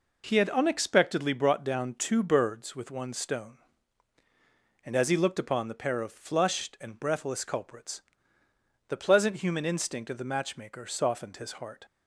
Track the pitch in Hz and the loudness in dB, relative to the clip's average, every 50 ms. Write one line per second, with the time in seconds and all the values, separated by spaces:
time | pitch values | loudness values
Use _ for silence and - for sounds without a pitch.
0 | _ _ _ _ - - 220 214 202 196 - 262 294 330 311 - - - - 196 | _ _ _ _ -6 2 4 4 4 4 2 4 4 4 2 0 -4 6 6 6
1 | 170 - - 156 143 143 139 120 139 139 143 - 139 135 131 127 127 127 120 - | 6 6 2 0 0 0 0 4 4 4 4 4 0 -2 -2 -2 -2 -4 -4 -6
2 | - - 226 226 208 165 156 139 120 107 110 113 - - - 131 117 - 135 131 | -2 2 2 2 4 6 6 6 6 4 0 -6 -14 -12 -10 -10 -12 -8 -8 -8
3 | 127 127 120 - - - 143 120 107 113 127 _ _ _ _ _ _ _ _ _ | -8 -6 -8 -8 -4 -4 -4 -6 -6 -12 -20 _ _ _ _ _ _ _ _ _
4 | _ _ _ _ _ _ _ _ _ _ _ _ _ _ _ _ _ 127 117 127 | _ _ _ _ _ _ _ _ _ _ _ _ _ _ _ _ _ -2 0 0
5 | 127 143 180 170 170 185 180 - 139 - 135 120 113 113 110 - - 143 127 120 | 4 4 4 4 2 0 0 -2 -2 0 -2 -2 -2 -4 -10 -6 -4 -2 -2 -2
6 | 113 104 - - - - 156 160 180 180 - - - - - _ - 113 107 - | -4 -6 -10 -18 -10 -2 2 2 2 2 0 -4 -8 -10 -12 _ -16 -16 -12 -6
7 | - 147 156 151 - 139 131 - - - - 117 - - - 117 _ - - - | -2 -2 -2 -2 -2 -6 -6 -6 -6 -4 -6 -6 -6 -8 -20 -18 _ -14 -14 -14
8 | _ _ _ _ _ _ _ _ _ _ _ _ _ _ _ _ _ _ 143 - | _ _ _ _ _ _ _ _ _ _ _ _ _ _ _ _ _ _ -8 -4
9 | - - 190 202 202 220 190 156 - 180 170 160 151 165 175 170 - - - 120 | 4 6 6 6 6 2 -2 -2 -2 -2 -2 -2 -2 -2 -2 -4 -4 -6 -6 -8
10 | 113 113 127 120 123 127 135 135 135 - - - 107 107 - 123 117 - - - | -8 -8 -8 -8 -6 -4 -4 -4 -6 -6 -10 -12 -16 -14 -14 -14 -12 -10 -4 0
11 | 147 127 117 - - 101 98 - 117 - - - 123 110 110 _ - _ _ _ | 0 0 0 -2 -8 -16 -12 -12 -12 -12 -12 -12 -12 -14 -14 _ -20 _ _ _
12 | _ | _